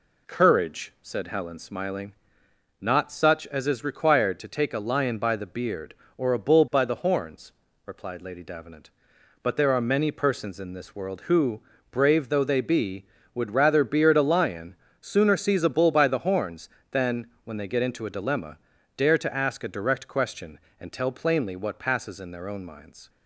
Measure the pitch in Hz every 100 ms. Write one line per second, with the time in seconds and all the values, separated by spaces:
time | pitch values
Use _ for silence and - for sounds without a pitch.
0 | _ _ - - 180 113 82 - - _
1 | - 107 92 104 85 82 - 95 98 98
2 | 101 _ _ _ _ _ _ _ 101 135
3 | - - 156 156 - 139 131 123 143 -
4 | 160 143 101 90 104 - 147 113 107 135
5 | 131 110 117 110 98 120 120 90 78 -
6 | _ - 127 123 98 160 143 139 123 120
7 | 180 165 82 78 - _ _ _ - -
8 | 95 90 92 87 85 85 82 80 - _
9 | _ _ _ _ 123 135 143 127 117 139
10 | 156 - 143 123 104 92 92 92 87 101
11 | 95 95 - 175 135 107 _ _ _ 123
12 | 139 156 123 143 135 135 113 160 104 95
13 | _ _ _ 120 110 113 147 151 127 151
14 | 160 151 143 175 147 85 85 - _ _
15 | - 202 208 196 - 196 156 135 170 151
16 | 143 123 180 196 92 82 - _ _ 135
17 | 127 120 113 _ - 107 98 123 123 120
18 | 110 98 104 143 78 76 _ _ _ -
19 | 139 160 156 135 135 - 107 101 110 131
20 | - 135 123 - 82 - _ _ 87 -
21 | 131 135 165 165 104 92 104 - - 123
22 | - 92 90 87 92 101 90 73 76 -
23 | - _